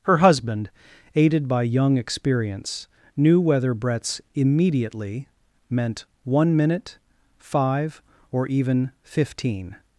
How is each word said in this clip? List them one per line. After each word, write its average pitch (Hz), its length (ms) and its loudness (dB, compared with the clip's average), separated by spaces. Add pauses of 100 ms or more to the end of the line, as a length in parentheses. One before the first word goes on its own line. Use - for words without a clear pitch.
Her 185 140 4
husband, 117 520 2 (460)
aided 151 320 2
by 123 160 0
young 131 340 2
experience, 117 880 -4 (280)
knew 160 240 4
whether 135 340 0
Brett's 117 480 -6 (140)
"immediately" 135 920 0 (420)
meant 120 360 -4 (180)
one 151 320 2
minute, 156 420 -2 (400)
five, 139 640 -4 (300)
or 127 160 -2
even 131 440 -2 (100)
fifteen. 98 760 -6 (220)